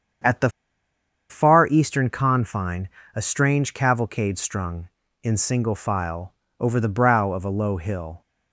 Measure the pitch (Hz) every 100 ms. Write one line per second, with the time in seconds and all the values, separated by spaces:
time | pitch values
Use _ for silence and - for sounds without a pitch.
0 | _ _ 123 120 127 - _ _ _ _
1 | _ _ _ - 151 160 160 156 147 143
2 | 123 - 135 127 110 104 92 87 92 -
3 | - - - - 139 143 139 - 135 120
4 | 113 - 101 95 - 101 90 85 85 _
5 | _ _ 117 107 - 127 113 104 - 98
6 | 87 82 90 _ _ _ 120 120 110 101
7 | 123 113 101 92 98 101 104 95 82 92
8 | 80 80 _ _ _